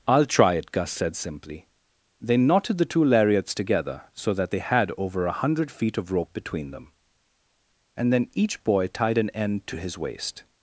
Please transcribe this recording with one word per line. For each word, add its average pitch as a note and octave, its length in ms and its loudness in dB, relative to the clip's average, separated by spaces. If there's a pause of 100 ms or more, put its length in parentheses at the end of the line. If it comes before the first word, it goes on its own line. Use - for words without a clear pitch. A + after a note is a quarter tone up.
"I'll C#3 180 6
try G2+ 280 4
it," D#2+ 180 -4
Gus F2 200 -4
said E2+ 240 -4
simply. D2+ 520 -12 (520)
They A#2+ 180 0
knotted E3+ 400 2
the E3+ 80 2
two E3 180 2
lariats G#2+ 520 4
together, F2 480 -2 (100)
so - 200 -4
that F#2 200 -2
they G2 80 -2
had G#2+ 380 0
over F#2 280 -4
a F2 60 0
hundred D#3 400 -2
feet - 260 -4
of F2+ 140 -6
rope F2+ 220 -2
between D2 380 -8
them; B1+ 220 -16 (1040)
and B2 160 2
then B2 220 2
each - 280 0
boy F#2+ 240 2
tied A2+ 300 0
an A2+ 140 0
end G#2 360 -4
to - 100 -10
his F2 200 -8
waist. - 460 -8 (200)